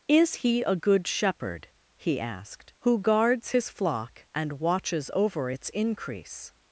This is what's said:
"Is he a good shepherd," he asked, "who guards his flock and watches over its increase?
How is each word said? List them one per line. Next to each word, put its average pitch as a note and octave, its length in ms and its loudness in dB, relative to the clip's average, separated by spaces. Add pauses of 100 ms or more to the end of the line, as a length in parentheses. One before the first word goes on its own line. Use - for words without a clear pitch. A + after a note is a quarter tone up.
"Is D#4+ 280 6
he A#3+ 280 2
a - 120 2
good G3 320 2
shepherd," G#2 600 -4 (280)
he D#3 240 -2
asked, G#2+ 600 -10
"who A#3+ 200 2
guards A3 520 2
his B3 200 0
flock B2 640 -4
and D3 260 -4
watches E3 540 -2
over E3+ 380 0
its - 200 -8
increase? G3+ 800 -6 (200)